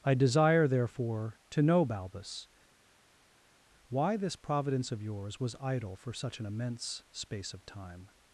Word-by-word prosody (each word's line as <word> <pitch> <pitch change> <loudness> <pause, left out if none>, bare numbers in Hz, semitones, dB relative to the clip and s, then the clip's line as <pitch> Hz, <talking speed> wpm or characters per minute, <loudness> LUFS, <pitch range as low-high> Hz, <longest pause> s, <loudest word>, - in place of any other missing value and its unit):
I 135 -1 +5
desire, 155 +5 +7
therefore, 115 -4 -1
to 150 - +2
know, 170 +3 +7
Balbus, 100 -4 -8 1.4
why 145 - +1
this 195 -5 -2
Providence 140 -4 -1
of 110 -4 -6
yours 105 -1 -8
was 125 -2 -3
idle 125 -8 -3
for 115 +4 -10
such 125 0 -6
an 110 - -7
immense 120 +3 -5
space 100 -4 -7
of 95 0 -16
time? 95 -2 -15
120 Hz, 145 wpm, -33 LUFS, 105-140 Hz, 1.4 s, desire